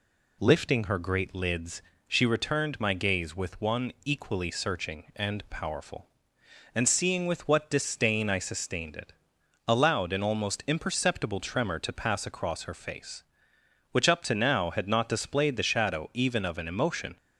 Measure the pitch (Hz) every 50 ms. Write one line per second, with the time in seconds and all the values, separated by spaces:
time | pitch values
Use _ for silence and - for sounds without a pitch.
0 | _ _ _ _ _ _ _ _ 101 110 156 160 - - 143 117 110 87 104 90
1 | 87 92 92 95 92 - - 92 90 90 87 85 82 82 - - - - _ _
2 | _ _ - - 127 117 117 110 - - 156 151 156 151 135 - 110 101 95 90
3 | 104 101 95 90 85 78 80 95 92 85 - - 107 107 113 120 127 120 - _
4 | _ 143 147 - - - 110 92 90 87 - - - 104 92 - - - 80 -
5 | - - _ - 104 104 104 101 - - - - 87 80 76 71 - - - -
6 | - _ _ _ _ _ _ _ _ - - - - - _ 110 123 - - -
7 | 180 180 185 180 175 175 175 - - - 147 151 - _ 143 139 - - - -
8 | 120 110 110 107 107 107 98 92 - - 98 - - - - 85 82 78 - 85
9 | - - - _ _ _ _ _ _ _ _ _ _ - 117 120 143 160 156 107
10 | 92 82 95 98 101 104 110 107 104 101 - - - - 151 160 - 190 - -
11 | - 185 - - - 107 101 95 - - - 131 120 98 82 80 - - - -
12 | - 117 104 - - 104 - - - 87 80 - - - 98 - - - 82 -
13 | - - - - _ _ _ _ _ _ _ _ _ _ _ _ _ _ _ 127
14 | - - 170 - - - 117 104 113 135 139 107 90 85 - 107 92 101 110 113
15 | 113 - 113 - - - - 143 151 147 127 107 - - - 117 110 101 80 78
16 | 76 - - 123 127 131 120 110 95 90 82 85 82 82 87 104 139 170 - -
17 | - - 92 _ _ _ _